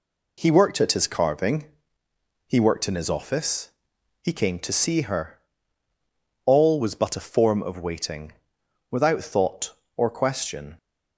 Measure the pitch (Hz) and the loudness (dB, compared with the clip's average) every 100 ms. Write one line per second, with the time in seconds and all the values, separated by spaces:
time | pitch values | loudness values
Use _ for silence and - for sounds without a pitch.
0 | _ _ _ - 165 160 196 - 101 98 | _ _ _ -2 4 6 4 2 0 0
1 | - - 80 76 95 151 147 _ _ _ | -2 0 0 0 -2 -2 -6 _ _ _
2 | _ _ _ _ _ 127 110 - - 90 | _ _ _ _ _ 4 4 2 -2 -4
3 | 80 78 - 147 - - - _ _ _ | -2 -4 -2 -4 -2 -6 -8 _ _ _
4 | _ _ - 165 98 87 - 98 - 165 | _ _ -6 -2 -2 -2 -4 -2 0 0
5 | 110 90 - _ _ _ _ _ _ _ | -2 -4 -4 _ _ _ _ _ _ _
6 | _ _ _ _ - 139 160 156 110 - | _ _ _ _ 2 4 4 2 -2 -2
7 | 104 98 - - 113 104 90 90 85 82 | -4 -4 -2 2 2 2 -4 -6 -6 -6
8 | - 78 78 - _ _ _ _ _ 123 | -8 -10 -14 -20 _ _ _ _ _ 0
9 | 147 160 - 101 95 - - _ _ - | 0 0 -2 0 0 -2 -12 _ _ -4
10 | 117 - 131 135 - 73 73 80 _ _ | -4 0 -2 -2 -8 -10 -12 -18 _ _
11 | _ | _